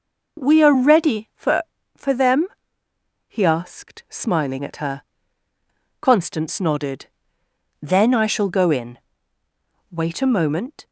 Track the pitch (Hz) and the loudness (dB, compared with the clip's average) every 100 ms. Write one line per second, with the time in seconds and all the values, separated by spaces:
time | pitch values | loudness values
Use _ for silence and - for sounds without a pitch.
0 | _ _ _ - 262 311 302 262 254 311 | _ _ _ -6 2 4 6 4 4 4
1 | 311 220 - _ - 120 - _ _ _ | 2 -2 -8 _ -2 -2 -4 _ _ _
2 | - 247 254 269 381 _ _ _ _ _ | -4 0 2 2 -2 _ _ _ _ _
3 | _ _ _ - 180 160 175 - - - | _ _ _ 0 0 0 -4 -18 -20 -20
4 | _ - - 170 139 131 139 - 147 139 | _ -8 -2 -2 -2 -6 -8 -6 -8 -8
5 | _ _ _ _ _ _ _ _ _ _ | _ _ _ _ _ _ _ _ _ _
6 | - 226 - 160 156 - 175 147 143 135 | 2 2 0 -6 -6 -2 -2 -2 -4 -8
7 | - _ _ _ _ _ _ _ 147 185 | -14 _ _ _ _ _ _ _ -2 2
8 | 233 247 214 - 202 190 180 135 120 123 | 2 2 0 -2 -2 0 2 0 -4 -16
9 | _ _ _ _ _ _ _ _ _ 165 | _ _ _ _ _ _ _ _ _ -6
10 | 165 - 269 220 156 156 254 - - | -6 -2 0 2 0 -2 -6 -14 -20